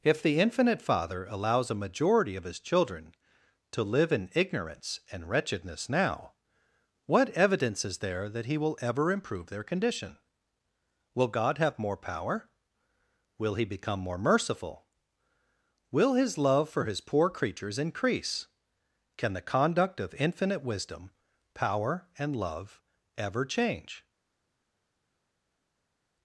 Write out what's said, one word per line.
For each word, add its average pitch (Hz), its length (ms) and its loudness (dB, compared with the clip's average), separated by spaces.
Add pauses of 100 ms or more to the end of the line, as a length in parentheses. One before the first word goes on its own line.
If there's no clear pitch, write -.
If 151 200 4
the 151 160 4
infinite 233 420 4
Father 92 440 0
allows 110 440 0
a 113 60 -2
majority 113 600 0
of 92 80 -8
his 87 160 -10
children 110 540 0 (580)
to 120 120 -2
live 127 280 2
in 101 220 0
ignorance 151 680 -4 (100)
and 85 180 -10
wretchedness 95 600 -4
now, 139 420 -2 (760)
what 226 260 4
evidence 170 540 2
is 95 140 -6
there 95 300 -4
that 113 180 -6
he 151 100 -2
will 151 240 0
ever 131 300 0
improve 113 360 -4
their 104 160 -8
condition? 185 540 -4 (960)
Will 127 140 4
god 120 320 0
have 156 180 2
more 101 200 -2
power? 95 520 -4 (880)
Will 107 180 0
he 113 100 2
become 98 340 -4
more 90 200 -4
merciful? 117 680 0 (1040)
Will 220 220 4
his 247 240 2
love 143 320 4
for - 160 -2
his 104 160 -4
poor 156 280 4
creatures 104 480 -4
increase? 165 680 -2 (720)
Can 107 160 0
the 90 80 -6
conduct 170 580 2
of 95 160 -6
infinite 175 480 -2
wisdom, 95 480 -6 (420)
power 110 540 -2 (100)
and 143 180 -4
love 92 460 -6 (360)
ever 107 280 -2
change? 160 600 -4 (2250)